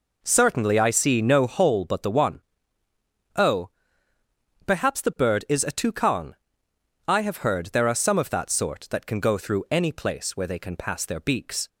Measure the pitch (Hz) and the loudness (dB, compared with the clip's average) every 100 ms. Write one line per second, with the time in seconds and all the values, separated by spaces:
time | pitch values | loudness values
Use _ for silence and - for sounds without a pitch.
0 | _ _ - - 240 - 104 107 113 - | _ _ 0 4 4 2 2 4 4 2
1 | 147 120 110 139 123 - 180 107 85 - | 2 2 4 4 2 2 2 2 -2 -4
2 | 104 123 127 85 _ _ _ _ _ _ | 0 2 0 -2 _ _ _ _ _ _
3 | _ _ _ - 190 101 87 _ _ _ | _ _ _ 0 2 0 -6 _ _ _
4 | _ _ _ _ _ _ - 185 269 - | _ _ _ _ _ _ -4 0 0 0
5 | 226 - 123 104 - 147 143 - 233 - | -4 0 0 0 0 -2 -2 -2 -2 0
6 | 214 101 73 - _ _ _ _ _ _ | 0 0 -6 -16 _ _ _ _ _ _
7 | - 196 208 - 120 92 85 123 117 117 | -2 0 0 -2 -2 -2 -2 0 0 2
8 | - 196 139 95 - - 87 - - 101 | 0 0 0 -4 -2 -4 -4 -6 -8 -8
9 | - 107 113 101 - 101 - 165 170 - | -4 0 0 0 0 -2 0 -2 -2 -4
10 | 107 73 - - 90 87 - 87 - 90 | -6 -4 -8 -6 -6 -6 -6 -8 -6 -8
11 | - 85 - 123 - - - _ | -6 -4 -2 -4 -4 -10 -10 _